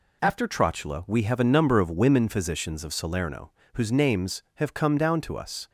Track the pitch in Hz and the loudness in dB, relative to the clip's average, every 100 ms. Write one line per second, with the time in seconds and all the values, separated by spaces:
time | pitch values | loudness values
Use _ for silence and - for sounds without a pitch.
0 | _ _ 190 - 240 - 87 - 76 73 | _ _ -2 0 -6 0 0 0 -8 -8
1 | 87 117 104 123 123 147 156 117 85 85 | -2 0 0 2 4 4 6 4 2 4
2 | 127 139 113 107 87 78 - 78 82 - | 4 6 2 -2 -2 -4 -6 -8 -8 -8
3 | 82 90 85 67 - _ _ - 110 131 | -4 -2 -4 -6 -16 _ _ -4 0 2
4 | 147 101 92 - _ _ 147 - 156 147 | 2 0 -2 -8 _ _ -6 -2 0 2
5 | 156 165 - 76 - - - | 0 -2 -4 -10 -10 -14 -14